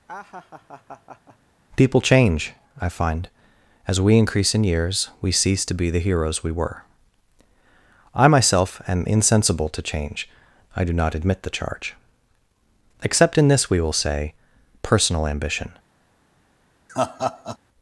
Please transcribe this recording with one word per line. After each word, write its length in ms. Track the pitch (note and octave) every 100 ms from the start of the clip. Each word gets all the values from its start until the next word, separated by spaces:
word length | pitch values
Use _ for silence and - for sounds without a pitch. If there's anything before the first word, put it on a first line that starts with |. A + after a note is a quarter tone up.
| _ F#3 G3 F#3 _ D#3 _ C#3 _ C3+ _ - _ _ _ _ _ -
People 260 | C3+ B2+
change, 500 | - C3 A#2 D#2+ - - _ -
I 80 | F2
find: 400 | - E2 D#2+ F2 _ _ _ _ _ -
as 140 | F#2
we 160 | G2 A2+
increase 360 | G#2+ G#2 F#2+
in 80 | G#2+
years 460 | G#2 E2 E2+ F#2+ - _
we 100 | F#2+
cease 320 | - F#2+ F#2+
to 100 | -
be 160 | F2 E2+
the 140 | E2+
heroes 400 | F#2+ F2 D#2 D#2+
we 80 | E2
were. 320 | E2 D#2+ - _ _ _ _ _ _ _ _ _ _ _ _ _
I 140 | - C#3
myself 540 | C#3+ - F#2 F#2+ - -
am 160 | F2+ -
insensible 600 | G#2+ - A2 - F2 D#2
to 120 | -
change: 460 | - D#2+ D2 - - _ _ _ _
I 80 | -
do 100 | F2+
not 200 | E2+ D#2+
admit 300 | D#2 F2+ F#2+
the 120 | -
charge. 400 | - - - - - _ _ _ _ _ _ _ _ _ _
Except 340 | - - E3 -
in 120 | C#3+
this 200 | C#3 -
we 100 | F2+
will 140 | D#2+
say: 400 | - D#2+ D2 D2+ _ _ _ _ _
personal 460 | - G#2+ - E2+ D2+
ambition. 460 | D2 D2 - - - _ _ _ _ _ _ _ _ _ _ _ - B2 - C3 - - - _ _